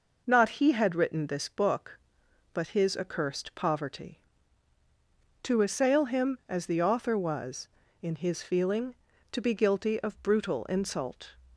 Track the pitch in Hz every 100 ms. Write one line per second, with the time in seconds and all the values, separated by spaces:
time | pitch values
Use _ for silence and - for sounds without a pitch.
0 | _ _ - 247 220 - 285 226 208 165
1 | 165 160 151 143 - - 196 135 - -
2 | _ _ _ _ _ - 165 214 190 -
3 | 185 - 143 - - - 175 151 143 -
4 | - 151 _ _ _ _ _ _ _ _
5 | _ _ _ _ - 233 202 - 262 285
6 | 269 254 262 262 - 180 165 170 170 233
7 | - 214 170 143 131 - - _ _ _
8 | 170 165 175 165 - 180 185 214 254 -
9 | _ _ _ - 240 208 202 196 220 220
10 | 214 - - 214 196 131 - 190 190 165
11 | 127 - - - -